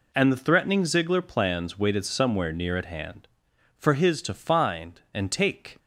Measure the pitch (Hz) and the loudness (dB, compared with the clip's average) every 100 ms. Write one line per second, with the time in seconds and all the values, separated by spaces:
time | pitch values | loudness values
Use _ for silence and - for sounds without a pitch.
0 | _ 139 135 127 - 139 - 196 170 170 | _ 2 2 2 2 2 2 0 2 0
1 | 165 180 180 - 95 87 85 - 104 101 | 2 -2 -2 -2 0 0 -6 -2 0 0
2 | 95 - 131 101 85 85 87 90 87 80 | -4 0 0 2 -2 -2 -2 -2 -4 -10
3 | 80 95 _ _ _ _ _ _ 156 139 | -10 -14 _ _ _ _ _ _ 0 2
4 | 180 151 - 95 - 165 127 85 82 - | 2 0 -8 -10 0 2 2 -4 -10 -18
5 | _ 107 98 - 196 - - - | _ -6 -4 0 0 -2 -18 -20